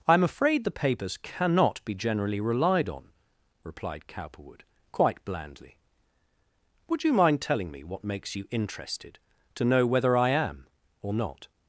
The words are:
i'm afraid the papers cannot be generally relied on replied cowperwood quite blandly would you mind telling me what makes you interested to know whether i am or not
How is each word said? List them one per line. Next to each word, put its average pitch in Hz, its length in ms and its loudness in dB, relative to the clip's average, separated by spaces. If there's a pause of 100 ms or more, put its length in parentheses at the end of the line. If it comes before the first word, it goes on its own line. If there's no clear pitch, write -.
i'm 175 160 8
afraid 285 400 2
the 175 80 -2
papers 123 460 -2
cannot 175 680 0
be 107 80 -4
generally 104 460 -2
relied 131 500 0
on 69 220 -12 (520)
replied 80 440 -10
cowperwood 73 560 -14 (280)
quite 143 320 2
blandly 76 540 -10 (1080)
would 320 160 -2
you 311 100 4
mind 165 280 6
telling 98 300 -2
me 69 120 -14
what 87 200 -10
makes 101 320 -6
you 98 160 -6
interested - 680 -6 (360)
to - 100 -2
know 127 220 4
whether 127 300 2
i 123 140 4
am 101 360 -2 (360)
or 101 120 -4
not 104 340 -4 (200)